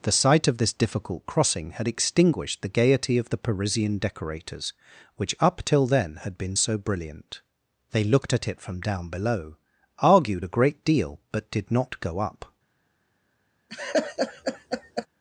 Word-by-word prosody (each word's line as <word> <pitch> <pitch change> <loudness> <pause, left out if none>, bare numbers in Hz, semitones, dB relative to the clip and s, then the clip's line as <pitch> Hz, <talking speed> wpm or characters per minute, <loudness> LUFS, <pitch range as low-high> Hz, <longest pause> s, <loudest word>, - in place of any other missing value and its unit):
The 105 - -1
sight 150 +9 +6
of 140 -5 +3
this 110 -2 +2
difficult 115 -6 -3
crossing 80 -1 +1
had 115 - -6
extinguished 170 +7 +2
the 100 -1 -6
gaiety 125 +1 +4
of 120 0 -5
the - - -2
Parisian 105 -1 -1
decorators, 80 -5 -6 0.4
which - - -2
up - - +3
till 145 -3 +4
then 120 - +1
had 95 -3 -9
been 95 0 -6
so 110 +2 +3
brilliant. 85 -7 -7 0.5
They 110 -2 +1
looked 135 +6 +2
at 125 - 0
it - - -6
from 90 -3 -9
down 90 -3 -5
below, 90 -4 -3 0.4
argued 125 - +5
a 95 - -8
great 135 +6 +2
deal, 110 - +1
but 110 0 -5
did 110 0 -5
not 125 +2 -1
go - - -5
up. - - -6
110 Hz, 150 wpm, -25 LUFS, 95-125 Hz, 0.5 s, sight